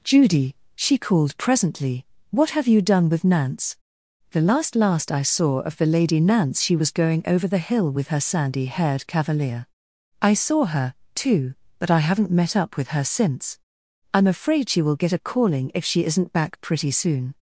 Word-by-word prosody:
"Judy," 165 - +4 0.2
she 280 - +2
called 155 - 0
presently, 150 - -1 0.2
"what 305 +9 +2
have 300 -4 -2
you 220 -2 +6
done 185 -3 +3
with 165 0 -1
Nance?" 165 -8 0 0.6
"The 160 - 0
last 240 - +1
last 195 -10 +1
I 145 -2 -1
saw 140 -1 +1
of 155 +3 -8
the 160 - +1
Lady 165 0 +2
Nance 185 - +2
she 180 - +2
was 160 -2 +1
going 160 0 0
over 180 +2 +1
the 195 -1 -1
hill 205 -2 0
with 140 0 -4
her 150 - -2
sandy 135 -2 -1
haired 140 -1 -2
cavalier." 145 -6 -3 0.5
"I 205 0 +4
saw 305 +7 +2
her, 140 - -3 0.2
too, 170 - 0 0.2
but 175 - -2
I 165 - +5
haven't 190 +5 +1
met 175 0 +1
up 180 -5 -1
with 135 -3 -4
her 145 -3 -2
since. 145 - -2 0.5
I'm 195 0 +4
afraid 270 - 0
she 175 - +2
will 150 -1 0
get 175 +4 -1
a 175 - 0
'calling' 160 - -1
if 175 -3 -3
she 170 - +1
isn't 170 +3 -1
back 160 -3 -2
pretty 155 -3 -2
soon." 135 -3 -1
165 Hz, 190 wpm, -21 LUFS, 145-195 Hz, 0.6 s, you